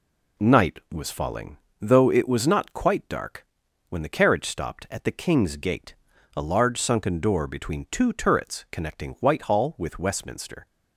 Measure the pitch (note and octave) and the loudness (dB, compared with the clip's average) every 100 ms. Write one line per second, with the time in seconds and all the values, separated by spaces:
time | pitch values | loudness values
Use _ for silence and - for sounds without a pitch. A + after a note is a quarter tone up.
0 | _ _ _ _ G#2 C3 E2+ - _ E2 | _ _ _ _ 6 6 6 -2 _ -8
1 | C#2 - B1+ A1+ - - _ _ G#2 B2+ | -8 -4 -4 -4 -12 -18 _ _ 4 6
2 | C3 B2 - B2 C3 G3+ - - D#3 G3 | 8 4 2 0 2 2 0 -2 0 0
3 | _ C2+ G1+ - _ _ _ _ _ F2 | _ -8 -8 -14 _ _ _ _ _ -8
4 | D#2 - F#3+ F2 - - B1+ - - C3 | -6 2 2 2 -2 -6 -8 -10 -14 -6
5 | - - - D#3 F2+ D2 F#2 E2 - - | -6 -4 2 2 2 -2 -4 -6 -10 -20
6 | _ _ _ - D2 G2 B2 A#2+ - A#2 | _ _ _ -8 0 2 2 0 -2 0
7 | G2+ E2+ G#2+ F2+ C#2+ C#2 - D2+ C#2 - | 0 -2 0 0 -2 -8 -6 -8 -8 -2
8 | B2 - G#3 D3+ - - - - D#2+ - | -2 0 0 0 -2 -14 -12 -8 -8 -8
9 | C#2+ B2+ B2+ D3+ - G#2 C3+ - D#2+ - | -12 0 0 0 0 0 0 -4 -8 -4
10 | F#2 - - - - - - _ _ | -4 -4 -10 -14 -14 -16 -20 _ _